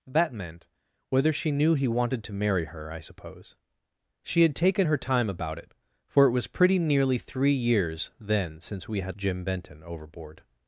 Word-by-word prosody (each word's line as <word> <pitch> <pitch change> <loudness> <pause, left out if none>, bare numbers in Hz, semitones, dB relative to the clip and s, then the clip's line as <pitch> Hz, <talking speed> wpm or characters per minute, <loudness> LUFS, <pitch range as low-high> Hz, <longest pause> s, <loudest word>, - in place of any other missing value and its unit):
That 155 +2 +1
meant, 85 -6 -10 0.4
whether 135 +4 +3
she 155 +1 -2
knew 150 +3 +3
he 135 -2 0
wanted 120 0 -1
to 110 - -9
marry 100 -4 0
her, 80 0 -11
I 80 - -7
suppose. 80 - -15 0.7
She 170 - +1
had 165 -4 +5
taken 185 +1 +3
her 155 -2 +2
time 125 -3 0
about 80 -4 -5
it, - - -17 0.3
for 140 -1 +6
it - - +3
was 125 0 -1
pretty 185 +1 +3
nearly 140 -6 +2
three 140 +4 0
years 105 -11 0
then 100 -7 -2
since 95 0 -8
we 105 -3 -2
had 95 +2 -7
Jim 95 -2 -3
Benton 90 -5 -6
overboard. 80 -1 -12
110 Hz, 185 wpm, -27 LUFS, 85-140 Hz, 0.7 s, for